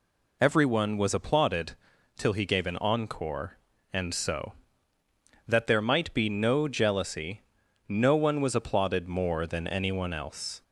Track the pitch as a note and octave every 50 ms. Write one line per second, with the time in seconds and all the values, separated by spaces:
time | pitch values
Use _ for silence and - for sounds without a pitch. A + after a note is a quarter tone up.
0 | _ _ _ _ _ _ _ _ A#2 D3 - - D3 C3 A2+ A2 G#2 G#2 G#2+ G2+
1 | G2+ G2 - F#2 - - - D3+ D#3 A2 F#2 E2+ E2 - - _ _ _ _ _
2 | _ _ _ - - A#2+ G2 G#2+ G#2 - G2+ F#2+ E2+ F2+ F2 F#2 - G#2+ A2+ A#2
3 | A2 G#2 - - E2 D#2+ D2 C#2 D2+ - - _ _ _ _ _ _ _ - F#2+
4 | F2+ E2+ E2 - - - D#2+ C#2+ - - - - _ _ _ _ _ _ _ _
5 | _ _ _ _ _ _ - _ _ - A2+ A2+ A2+ - A2+ G#2+ G#2+ A#2 C3+ E3
6 | E3 - - A#2+ A2 G#2+ G2+ G2+ G#2+ A2+ B2+ D3 D3+ D3 A#2+ - A2+ G#2+ G2+ G2
7 | F2+ - - F2+ D#2 E2+ G#2 - _ _ _ _ _ _ _ _ _ - G2+ G#2
8 | A#2+ C3 D3+ D#3 D3+ D3+ D3 D3 C#3 C3 A#2 A#2 - - - G2+ G2 F#2 F#2 F#2
9 | E2+ F2+ F2 F#2 F#2 F2 E2 D#2+ E2+ E2 - E2 E2+ E2+ F2 F#2+ F#2 F#2+ F#2+ F#2+
10 | F2+ F2 E2 D#2 C#2 D2 - - - - - - _ _